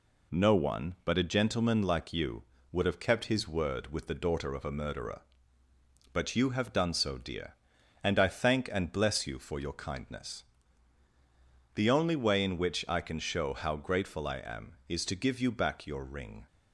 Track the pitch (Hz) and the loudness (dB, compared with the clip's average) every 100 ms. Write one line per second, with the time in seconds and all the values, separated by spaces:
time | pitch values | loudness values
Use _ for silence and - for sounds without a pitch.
0 | _ _ _ 80 104 101 71 53 78 90 | _ _ _ 4 6 6 4 -2 -6 -6
1 | - 87 87 104 110 117 117 113 95 82 | 0 2 4 4 4 2 2 2 2 0
2 | - 85 69 57 - _ _ 87 90 - | -2 -4 -2 -4 -14 _ _ 0 0 0
3 | - 113 - 110 - 80 76 64 - 78 | 0 0 2 -2 0 -2 -2 -2 -4 -8
4 | - 71 87 80 73 67 76 71 73 71 | -6 -4 -2 -2 -2 -6 -6 -4 -6 -6
5 | 58 - _ _ _ _ _ _ _ _ | -8 -10 _ _ _ _ _ _ _ _
6 | _ 87 80 113 131 127 117 101 87 82 | _ -4 0 2 2 0 -2 0 0 0
7 | - 65 - 53 50 _ _ _ _ _ | -2 -2 -8 -8 -10 _ _ _ _ _
8 | 101 101 95 - 123 131 127 101 85 98 | 2 6 4 4 4 4 0 -2 -2 2
9 | 107 - - 65 - 73 71 - - 67 | 2 2 -4 -8 -6 -6 -6 -6 -8 -8
10 | 55 - - - _ _ _ _ _ _ | -8 -12 -12 -14 _ _ _ _ _ _
11 | _ _ _ _ _ _ _ - 107 143 | _ _ _ _ _ _ _ 0 4 4
12 | 165 160 110 98 98 85 87 - - 85 | 4 2 4 4 4 2 0 0 -2 -2
13 | - 80 - 87 71 69 80 78 73 92 | -2 -6 -2 -2 -2 -2 -2 -4 0 0
14 | 101 90 71 67 50 57 53 - - 87 | 0 -6 -6 -6 -8 -12 -12 -20 -6 -4
15 | - 92 131 120 127 101 85 - - 69 | -2 0 0 2 -2 2 -2 -2 -8 -8
16 | 67 69 57 53 - _ _ | -8 -10 -10 -14 -18 _ _